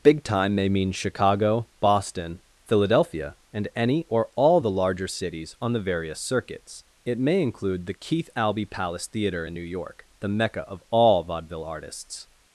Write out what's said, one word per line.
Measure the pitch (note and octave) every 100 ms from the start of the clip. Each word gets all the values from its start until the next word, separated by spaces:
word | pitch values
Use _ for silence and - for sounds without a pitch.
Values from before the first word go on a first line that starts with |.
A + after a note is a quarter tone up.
Big | D3 D#3
time | - G2 G2
may | G2 G2
mean | G2 F#2+
Chicago, | F#2 G2+ - G2 G2+ G#2+ A2+ A2+ _
Boston, | G#2 G2+ - - E2+ F2 _ _
Philadelphia, | - G#2+ G2+ A#2+ E3+ D#2+ C#2+ - _
and | G#2+ G2+
any | - A#2 D3+ -
or | A2+ A2
all | - C#3+ F3
the | A2+
larger | F#2+ F#2 F#2 F#2+
cities | - F2+ D#2+ D#2+ -
on | A#2
the | A#2
various | F#2+ E2+ D#2+ D#2
"circuits." | - B2+ - - - - _ _
It | - A#2+
may | C3 F#3+
include | C3+ - G2 F#2
the | F2+
Keith | - - E3 -
Albee | - A2 G#2
Palace | G2+ - F2+ F2 -
Theatre | A2+ G2+ F2
in | E2
New | E2+
York, | E2+ F2+ E2 - _ _
the | G2+
Mecca | G#2 A2 G2+
of | - F#2+ _
all | A2+ A#2 F#2
vaudeville | E2+ E2 D#2+ E2
artists. | D#2 D#2 D2+ - - - - _ _